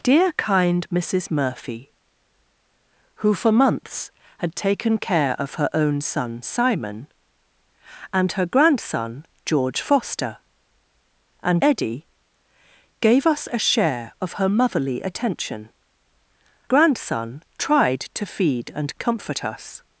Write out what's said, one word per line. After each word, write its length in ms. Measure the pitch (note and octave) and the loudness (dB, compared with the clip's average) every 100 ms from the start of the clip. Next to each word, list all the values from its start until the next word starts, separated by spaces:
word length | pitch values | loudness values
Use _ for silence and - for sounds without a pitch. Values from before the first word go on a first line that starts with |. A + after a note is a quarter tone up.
Dear, 280 | - D4 F#4 | 4 4 4
kind 560 | - - F#3+ F3+ F3 - | 0 0 2 4 0 0
Missus 400 | F3 - F#3 - | -4 0 -4 0
Murphy, 640 | D3+ C3 B2+ - A2+ C3 _ _ _ _ _ _ _ _ _ _ _ _ _ | 0 0 -4 -10 -10 -14 _ _ _ _ _ _ _ _ _ _ _ _ _
who 140 | G#3+ | 0
for 160 | G3 A3+ | 2 4
months 580 | A3 C4 D#3 - - - _ _ _ | 4 4 2 -6 -14 -14 _ _ _
had 160 | E3+ | -6
taken 420 | - G3 G3+ A3+ F3+ | -2 -2 0 0 0
care 380 | - F3 C#3 - | 0 0 2 0
of 240 | - - | -4 -2
her 80 | D3 | 0
own 260 | D#3+ D3+ C#3+ | 2 0 0
son 400 | - D#3 A#2+ A#2 | -4 -4 -4 -8
Simon, 640 | - - B3 F#3+ G#2+ G#2 C#3+ _ _ _ _ _ _ _ - - - | -8 -2 0 0 -4 -10 -14 _ _ _ _ _ _ _ -20 -20 -4
and 200 | F#3+ F#3 | 0 0
her 160 | - F3+ | 0 0
grandson 800 | B3+ D#4+ C#4 - C3 A2+ A#2+ - _ | 4 4 2 -2 -4 -4 -8 -16 _
George 340 | - D3+ B2+ - | -2 0 0 -4
Foster, 580 | - C#4 - - B2 - _ _ _ _ _ _ _ _ _ _ | 0 0 0 -6 -6 -8 _ _ _ _ _ _ _ _ _ _
and 200 | - F3 | 0 2
Eddy, 460 | C#4+ B3 A2+ B2 _ _ _ _ _ _ _ _ _ _ | 2 2 -2 -4 _ _ _ _ _ _ _ _ _ _
gave 260 | A3 B3+ D#4+ | 4 6 4
us 200 | D4+ - | 0 -2
a 80 | A3+ | -2
share 540 | - A#3+ E3+ B2 A#2 _ | 0 2 2 0 -8 _
of 140 | F3+ | -8
her 160 | - F#3+ | 0 2
motherly 500 | G#3+ B3 E3+ C3+ B2 | 2 2 0 -2 -2
attention, 680 | F#3 - A#3+ - - A2 G#2+ _ _ _ _ _ _ _ _ _ | -4 -4 -4 -4 -6 -8 -12 _ _ _ _ _ _ _ _ _
grandson 800 | _ C4+ D#4+ B3 - B2 A2+ C#3 _ - | _ 4 4 2 -2 -4 -4 -10 _ -10
tried 420 | - D4 D#3 C3+ | 2 4 4 0
to 240 | - - | -6 -8
feed 480 | G#3 - F3 B2 - | -8 0 0 0 -4
and 220 | D#3+ C#3+ - | -6 -6 -4
comfort 480 | - A3+ - C#3+ | -4 -4 -6 -6
us. 380 | A2+ G#2+ - - _ _ | -6 -8 -16 -20 _ _